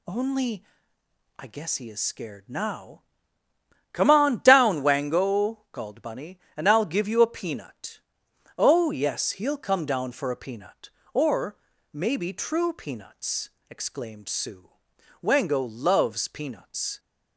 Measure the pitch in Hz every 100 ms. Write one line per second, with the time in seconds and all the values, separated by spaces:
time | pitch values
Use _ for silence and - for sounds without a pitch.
0 | - 208 262 269 254 202 _ _ _ _
1 | _ _ _ - 123 143 160 - 117 104
2 | - - 113 101 101 139 214 135 95 156
3 | _ _ _ _ _ _ _ _ _ -
4 | 220 302 294 240 - 269 240 160 139 143
5 | 147 165 196 202 208 226 _ - 107 104
6 | 113 113 160 185 _ - 175 220 185 180
7 | 202 226 226 - 180 127 92 _ - -
8 | _ _ _ _ _ - 220 349 330 147
9 | 143 123 - - 233 302 - 190 143 131
10 | 127 - 135 123 - 113 95 _ - _
11 | _ 240 311 165 175 _ _ _ _ 147
12 | 190 269 175 185 - 320 339 330 - 220
13 | 190 _ - - - _ _ - - -
14 | 113 107 101 - 123 95 87 _ _ _
15 | _ _ 170 277 180 139 123 110 151 190
16 | 123 107 - - 147 101 _ - - -
17 | _ _ _